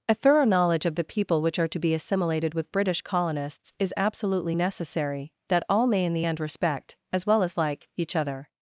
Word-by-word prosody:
A 220 - +4
thorough 285 +4 +6
knowledge 180 -6 +3
of 170 -3 0
the 170 - 0
people 170 -2 0
which 165 +1 0
are 165 - +2
to 175 - -5
be 165 0 +1
assimilated 160 -1 0
with 160 -1 -4
British 195 -3 +1
colonists 155 -6 -3
is 195 -2 0
absolutely 195 -4 -1
necessary, 155 -5 -2
that 175 -2 +2
all 215 +5 +3
may 200 -7 +2
in 170 -1 -1
the 165 0 -1
end 165 -1 -1
respect, 155 -1 -2 0.2
as 185 -1 -1
well 215 0 +4
as 175 -1 -1
like, 150 -3 -2
each 170 0 -2
other. 140 -2 -3
170 Hz, 210 wpm, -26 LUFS, 160-190 Hz, 0.2 s, thorough